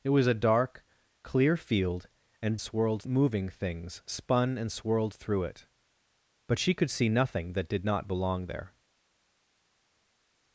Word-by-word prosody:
It 135 Hz, -, -2 dB
was 140 Hz, -2 st, +6 dB
a 125 Hz, -, +6 dB
dark 115 Hz, +3 st, +2 dB, 0.4 s
clear 135 Hz, +5 st, +4 dB
field 95 Hz, -, -1 dB, 0.3 s
and 110 Hz, 0 st, -1 dB
swirled 110 Hz, 0 st, 0 dB
moving 125 Hz, -8 st, +2 dB
things 85 Hz, -2 st, -7 dB
spun 125 Hz, 0 st, +1 dB
and 110 Hz, -1 st, -4 dB
swirled 110 Hz, -1 st, 0 dB
through 100 Hz, -4 st, -2 dB
it, -, -, -10 dB, 0.8 s
but 120 Hz, -, +2 dB
she 185 Hz, -, +3 dB
could 175 Hz, -6 st, +1 dB
see 120 Hz, -2 st, +3 dB
nothing 110 Hz, -7 st, 0 dB
that 95 Hz, -1 st, -2 dB
did 100 Hz, -2 st, -2 dB
not 105 Hz, -1 st, -1 dB
belong 95 Hz, -1 st, -2 dB
there. -, -, -10 dB
110 Hz, 140 wpm, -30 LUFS, 95-125 Hz, 0.8 s, was